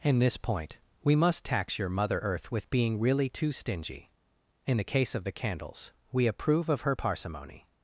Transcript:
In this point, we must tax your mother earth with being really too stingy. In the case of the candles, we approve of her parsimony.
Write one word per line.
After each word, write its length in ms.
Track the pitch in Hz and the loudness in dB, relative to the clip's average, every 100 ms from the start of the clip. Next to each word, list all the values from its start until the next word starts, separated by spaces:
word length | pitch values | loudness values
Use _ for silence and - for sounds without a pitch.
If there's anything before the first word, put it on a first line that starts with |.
In 140 | 151 127 | 4 4
this 180 | 123 | 4
point, 440 | - - 92 78 - _ _ | 2 -2 -2 -4 -14 _ _
we 120 | 143 | 4
must 300 | 151 170 160 | 6 4 2
tax 320 | - 117 92 - | -2 -2 -2 -2
your 120 | 95 | 0
mother 340 | 92 104 92 | 0 0 0
earth 300 | 104 90 - | 0 -4 -2
with 160 | 113 - | -6 0
being 320 | 127 117 107 | 0 2 2
really 260 | 120 139 135 | 2 2 0
too 240 | - 156 | -2 -2
stingy. 600 | 143 - 90 78 - - _ _ _ _ _ | -2 -4 -4 -6 -10 -16 _ _ _ _ _
In 120 | - | -2
the 80 | 120 | 0
case 320 | - 135 127 | 2 0 0
of 80 | 110 | -2
the 80 | 92 | -4
candles, 600 | - 110 87 82 - - _ _ | -4 -4 -4 -8 -10 -12 _ _
we 160 | 127 120 | 2 2
approve 420 | - - 156 165 | 2 0 0 2
of 120 | 143 | -2
her 140 | 147 | 0
parsimony. 760 | 135 110 87 92 76 71 - _ _ | -2 -2 -2 -6 -8 -12 -18 _ _